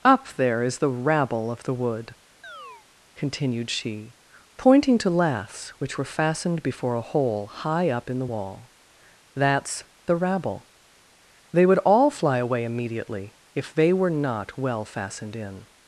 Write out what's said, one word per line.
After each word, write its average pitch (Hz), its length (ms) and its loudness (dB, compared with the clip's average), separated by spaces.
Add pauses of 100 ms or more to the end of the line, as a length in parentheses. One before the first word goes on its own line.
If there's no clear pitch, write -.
"Up 262 260 4
there 120 340 0
is 127 160 -2
the 147 120 0
rabble 123 600 0
of 117 120 -10
the 131 100 -4
wood," 117 420 -6 (1000)
continued 127 560 -4
she, 110 440 -8 (440)
pointing 262 400 6
to 196 100 0
laths 160 640 0 (100)
which - 160 -6
were 135 80 -4
fastened 160 560 -2
before 127 320 -4
a 117 140 -4
hole 110 400 0
high 160 420 -2
up 120 220 -4
in 127 80 -4
the 127 100 -4
wall; 110 460 -8 (600)
"that's 139 520 0 (220)
the 175 100 2
rabble; 170 500 -4 (840)
they 175 120 6
would 185 140 6
all 240 320 6
fly 135 280 0
away 120 260 0
immediately, 113 720 -6 (180)
if - 200 -6
they 160 180 4
were 185 160 2
not 139 480 -2
well 120 300 -2
fastened 107 500 -8
in. 98 320 -12 (200)